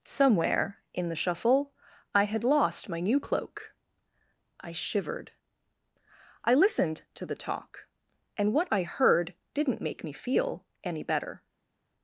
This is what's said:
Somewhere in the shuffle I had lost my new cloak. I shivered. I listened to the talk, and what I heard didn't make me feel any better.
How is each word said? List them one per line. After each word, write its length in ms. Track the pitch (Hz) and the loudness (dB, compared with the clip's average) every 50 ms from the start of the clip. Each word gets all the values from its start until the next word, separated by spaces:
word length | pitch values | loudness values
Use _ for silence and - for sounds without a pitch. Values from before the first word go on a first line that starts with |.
| _ | _
Somewhere 720 | - - - 277 269 220 170 160 - - - - 202 - _ _ _ - | -2 2 4 4 4 4 4 2 0 0 0 -2 -2 -6 _ _ _ -6
in 160 | 185 175 170 | -4 -2 -2
the 60 | 165 | -2
shuffle 580 | - - 180 175 - - 233 254 277 285 277 _ _ _ - - - _ _ - | -2 -2 -2 -2 0 2 4 4 4 2 -2 _ _ _ -20 -20 -20 _ _ -2
I 120 | 202 208 | -2 0
had 180 | 202 208 220 220 | 0 -2 0 2
lost 460 | 247 294 302 208 165 - - - - | 4 4 4 2 2 0 -4 -4 -4
my 100 | 170 170 | -4 -2
new 200 | 175 196 254 285 | 0 0 0 0
cloak. 560 | 277 - 160 - - - _ - - - _ _ _ _ _ _ _ _ _ _ _ _ _ _ _ _ _ _ | 0 0 -2 -2 -2 -6 _ -16 -16 -16 _ _ _ _ _ _ _ _ _ _ _ _ _ _ _ _ _ _
I 120 | - 170 | -14 -10
shivered. 600 | 165 - - - - 202 175 - - - 180 - _ _ _ _ _ _ _ _ _ _ _ _ _ _ _ _ - - - - - _ - | -8 -6 -6 -2 -2 -2 -2 -2 -6 -8 -8 -14 _ _ _ _ _ _ _ _ _ _ _ _ _ _ _ _ -20 -20 -20 -20 -20 _ 0
I 100 | 226 247 | 2 4
listened 500 | 277 359 427 - - - 160 160 - - _ _ | 4 6 4 4 4 2 0 -2 -6 -10 _ _
to 120 | - 185 | -12 -8
the 80 | - 143 | -8 -6
talk, 520 | - - 139 - - - _ - - - _ _ _ _ _ _ _ _ _ _ | -6 -4 -6 -6 -6 -6 _ -20 -20 -20 _ _ _ _ _ _ _ _ _ _
and 160 | - 208 208 | 0 0 2
what 160 | 214 285 359 - | 2 0 0 0
I 120 | - 196 175 | 0 -2 -2
heard 500 | 165 - - 269 220 165 170 175 - - _ _ _ _ | -4 -2 2 4 4 4 4 2 -4 -10 _ _ _ _
didn't 280 | 277 294 285 196 - | -2 0 0 -2 -2
make 240 | - 156 - - - | -4 -6 -6 -6 -10
me 100 | 156 139 | -10 -10
feel 520 | - - 240 262 269 - - - 180 _ _ _ _ - | -8 -6 -2 0 0 0 0 -4 -8 _ _ _ _ -8
any 200 | - 170 156 151 | -6 -6 -6 -4
better. 400 | - 160 - - - 90 - _ _ _ _ _ _ _ _ _ _ _ _ | -2 -2 -2 -4 -6 -12 -14 _ _ _ _ _ _ _ _ _ _ _ _